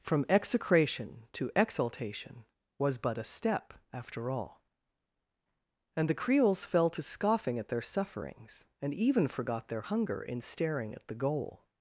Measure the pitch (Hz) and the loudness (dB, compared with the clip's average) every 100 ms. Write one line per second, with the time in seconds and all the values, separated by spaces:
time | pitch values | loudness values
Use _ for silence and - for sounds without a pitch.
0 | - 151 - 196 - 240 - 170 147 - | 2 0 4 2 4 -2 4 4 4 -2
1 | 98 - - - 127 - 220 - 120 - | -8 -12 -16 -6 0 2 2 2 -2 -2
2 | 110 101 - 120 - _ _ _ 143 127 | -8 -8 -14 -18 -20 _ _ _ -2 0
3 | 127 113 - - 220 214 - - _ 127 | -2 -2 -6 -4 -2 -2 -6 -20 _ -12
4 | - - 120 131 87 - _ _ _ _ | -10 -8 -4 -4 -6 -12 _ _ _ _
5 | _ _ _ _ _ _ _ _ _ - | _ _ _ _ _ _ _ _ _ 0
6 | 160 - - 277 226 190 - 170 165 165 | 0 0 4 6 6 4 2 4 4 0
7 | 147 - 208 220 - 120 107 120 - - | -6 0 2 2 0 -4 -2 -4 -2 -4
8 | 196 - 71 - 113 - - _ 143 143 | -2 -6 -8 -12 -18 -18 -20 _ -6 0
9 | 233 262 139 - 120 113 - 113 - 220 | 2 4 2 0 -2 -4 -4 -6 -2 -2
10 | 220 104 - 123 - - 160 147 107 - | 0 -2 -4 -6 -8 -4 -2 -2 -6 -10
11 | - 113 135 151 92 - _ _ | -12 -2 -2 0 -4 -10 _ _